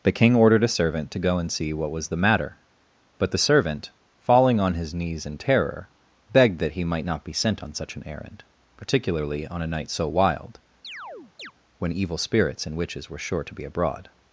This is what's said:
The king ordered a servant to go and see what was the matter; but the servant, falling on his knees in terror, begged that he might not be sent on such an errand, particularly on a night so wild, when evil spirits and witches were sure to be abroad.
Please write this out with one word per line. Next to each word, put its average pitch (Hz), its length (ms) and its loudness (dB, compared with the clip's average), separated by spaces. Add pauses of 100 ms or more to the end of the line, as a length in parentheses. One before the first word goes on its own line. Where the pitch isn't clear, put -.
The - 80 4
king 120 240 6
ordered 110 280 8
a 117 140 0
servant 78 340 0
to - 80 -6
go 90 180 0
and 85 140 -2
see 78 220 -4
what 78 180 -4
was 80 160 -6
the 82 100 -4
matter; 90 400 2 (640)
but 95 100 2
the - 80 -2
servant, 90 540 2 (260)
falling 123 420 4
on 95 140 2
his 82 220 -4
knees 82 320 -4
in 76 100 -8
terror, 85 540 0 (400)
begged 113 260 6
that 76 140 -2
he 90 120 -4
might 85 220 -2
not 82 220 -4
be 82 80 -12
sent - 280 -2
on 76 120 -12
such - 240 -10
an - 100 -12
errand, - 380 -14 (320)
particularly 76 680 -2
on 85 140 -6
a 80 60 -2
night 80 220 -4
so 82 180 -2
wild, 87 540 0 (1200)
when 85 120 -2
evil 85 300 -2
spirits 92 480 0
and 78 100 -6
witches 82 320 -6
were 78 80 -10
sure 80 280 -4
to - 100 -14
be - 80 -10
abroad. 71 480 -4 (220)